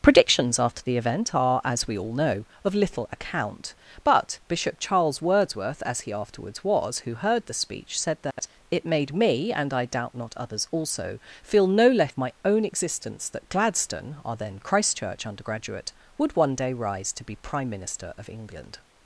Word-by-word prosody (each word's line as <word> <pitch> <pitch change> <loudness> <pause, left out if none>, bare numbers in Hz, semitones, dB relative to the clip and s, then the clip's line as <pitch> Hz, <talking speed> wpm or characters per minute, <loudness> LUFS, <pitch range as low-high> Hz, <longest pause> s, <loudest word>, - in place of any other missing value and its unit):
Predictions 290 - +8
after - - 0
the 125 -1 -1
event 125 - 0
are, 130 0 +4
as 120 -1 0
we 110 - -3
all 110 +2 -6
know, 130 -7 +1 0.2
of 200 - 0
little 200 -2 0
account; - - -5 0.3
but - - +4
Bishop 170 0 -1
Charles 160 -8 +2
Wordsworth, 180 -5 +1
as 125 -1 -2
he 110 - -8
afterwards 105 +1 -9
was, 195 -10 +1
who 120 - -5
heard 220 - +1
the - - -11
speech, - - -3
said - - 0
that" - - -5 0.2
it - - 0
made 150 -3 0
me, 230 +3 +3
and 140 -3 -1
I 125 -1 +1
doubt 125 0 -5
not 115 -2 -9
others 110 -4 -4
also, 160 -1 -3 0.2
feel 205 -3 +5
no 220 +6 +7
less 215 - +5
of 135 - -13
my 130 -2 -2
own 210 +2 +4
existence 185 -4 -3
that - - -11
Gladstone, 170 - 0
our 115 0 -5
then 105 -2 -9
Christchurch 200 - +1
undergraduate, - - -7 0.2
would 300 +1 0
one 155 -6 +4
day 130 -1 -2
rise 100 -6 -3
to - - -11
be 105 - -11
Prime 140 +3 -5
Minister 95 -5 -7
of - - -15
England." 105 - -15
140 Hz, 185 wpm, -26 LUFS, 120-195 Hz, 0.3 s, Predictions